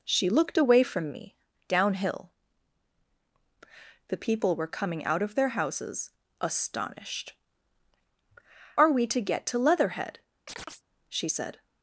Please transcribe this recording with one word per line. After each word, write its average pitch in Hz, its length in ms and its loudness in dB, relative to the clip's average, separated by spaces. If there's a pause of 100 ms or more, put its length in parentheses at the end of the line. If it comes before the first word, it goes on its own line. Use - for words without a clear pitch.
She - 260 0
looked 302 280 2
away 254 260 8
from 165 280 -4
me - 240 -16 (320)
downhill. 190 640 0 (1800)
The 185 80 -2
people 220 380 0
were 160 120 -4
coming 170 380 -6
out 160 160 0
of 208 140 -4
their 269 140 2
houses, - 640 -4 (300)
astonished. - 960 -6 (1400)
"Are 302 160 8
we 247 160 4
to 240 140 -2
get 190 260 -2
to 247 100 -4
Leatherhead?" 254 600 0 (880)
she - 200 -4
said. - 320 -6 (240)